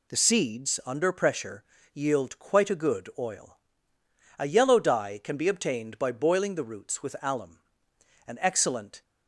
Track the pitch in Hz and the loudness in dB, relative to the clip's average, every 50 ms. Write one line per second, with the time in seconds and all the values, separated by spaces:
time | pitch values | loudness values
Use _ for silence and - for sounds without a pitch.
0 | _ _ 127 - - - 226 233 160 113 107 120 135 - - - - 127 131 151 | _ _ -2 0 2 4 4 4 2 0 -4 -8 -6 -6 -6 -4 -6 -8 -4 0
1 | 170 185 180 - 175 151 123 - - 98 98 101 _ _ _ _ _ _ _ 147 | 0 -2 0 2 2 2 2 0 -10 -12 -14 -16 _ _ _ _ _ _ _ -4
2 | 143 147 147 139 131 120 - _ - - - 202 202 202 202 156 156 151 113 95 | 0 2 2 2 0 -2 -8 _ -6 4 4 4 4 4 -2 0 0 0 0 0
3 | 92 113 - - 123 113 101 - - - _ _ _ _ _ _ _ _ _ _ | -6 -12 -8 -8 -8 -8 -8 -12 -16 -20 _ _ _ _ _ _ _ _ _ _
4 | _ _ _ _ _ _ - - 147 143 151 220 262 262 254 220 147 160 127 110 | _ _ _ _ _ _ -8 -6 -6 2 4 4 6 6 6 4 6 4 2 2
5 | 101 101 104 104 - - 147 135 151 190 202 185 - 160 131 117 110 110 110 _ | 0 -6 -10 -10 -8 -8 -6 -2 -2 -2 -2 -2 -4 -4 -4 -4 -6 -10 -6 _
6 | 139 131 120 107 143 160 180 190 202 202 190 165 131 110 113 101 - - - - | -4 -4 -2 2 2 2 4 2 0 -2 -4 -6 -6 -6 -10 -14 -8 -8 -8 -6
7 | - 131 - - - 139 139 120 98 82 82 _ _ _ _ _ _ _ _ _ | -6 -10 -8 -4 -4 -4 -4 -4 -6 -12 -20 _ _ _ _ _ _ _ _ _
8 | _ _ _ _ _ - 120 120 - 185 185 - - 175 131 117 104 98 - - | _ _ _ _ _ -14 -8 -2 -2 0 2 2 0 0 0 -4 -8 -10 -20 -20
9 | _ _ _ _ _ | _ _ _ _ _